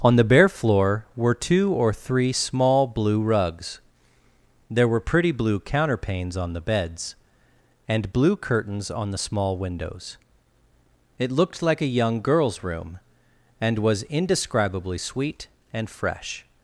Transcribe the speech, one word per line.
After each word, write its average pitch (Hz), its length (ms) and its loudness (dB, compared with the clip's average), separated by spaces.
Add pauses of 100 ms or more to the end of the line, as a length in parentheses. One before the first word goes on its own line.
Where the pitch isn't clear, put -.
On 120 120 6
the 120 80 6
bare 131 260 8
floor 101 560 2 (100)
were 120 200 2
two 196 380 0
or 120 200 2
three 127 400 -2
small 131 540 2
blue 110 340 0
rugs, 95 600 -2 (840)
there 120 200 4
were 113 140 2
pretty 170 300 0
blue 110 280 0
counterpanes 101 760 -4
on 87 180 -4
the 85 80 -8
beds, 85 540 -4 (720)
and 110 240 -2
blue 151 240 2
curtains 101 540 -4
on 101 220 -6
the 95 60 -6
small 98 400 -2
windows. 90 600 -8 (1000)
It 127 120 -2
looked 160 300 0
like 160 200 0
a 131 160 0
young 113 240 2
girl's 135 420 0
room 85 340 -8 (600)
and 113 180 0
was 107 260 2
indescribably 104 960 -2
sweet - 520 -6 (260)
and 110 160 -6
fresh. - 560 -8 (180)